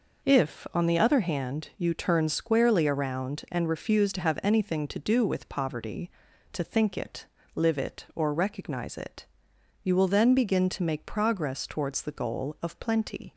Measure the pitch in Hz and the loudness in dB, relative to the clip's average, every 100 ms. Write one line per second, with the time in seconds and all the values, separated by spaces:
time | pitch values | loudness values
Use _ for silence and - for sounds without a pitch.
0 | _ _ - 277 156 - - 170 170 170 | _ _ 4 4 4 -4 -6 0 2 4
1 | 170 285 170 143 127 143 - - 170 165 | 4 4 2 -2 -2 -4 -8 -4 -2 -2
2 | - 170 156 - - 226 240 202 151 139 | 0 2 2 -2 0 2 4 4 2 0
3 | 139 131 131 147 - 175 165 160 - 214 | -2 -2 -4 -6 -4 -2 0 -2 0 2
4 | 202 190 160 151 208 220 - 156 147 156 | 2 0 -2 0 2 2 0 -4 -4 -6
5 | 170 240 202 131 - - 135 120 107 98 | 0 2 2 -2 -4 -6 -4 -6 -8 -8
6 | 170 _ _ _ _ - 165 220 214 - | -10 _ _ _ _ -8 -2 0 0 -2
7 | - - - _ _ - 165 143 139 - | -8 -12 -18 _ _ 0 0 2 -4 -8
8 | - - 151 147 202 - - 131 - - | -14 -4 -2 0 -2 -4 -6 -6 -6 -10
9 | - - - _ _ _ _ _ 185 180 | -12 -14 -20 _ _ _ _ _ 0 2
10 | 190 202 240 254 214 185 185 - 165 151 | 4 4 4 4 4 2 2 0 -2 -2
11 | - 214 214 196 147 135 - - 139 139 | -4 -2 -2 0 -4 -4 -6 -4 -4 -4
12 | - - 117 117 135 - 170 - - 226 | -8 -6 -4 -4 -6 -6 -8 -6 -2 -2
13 | 208 - - | -2 -10 -12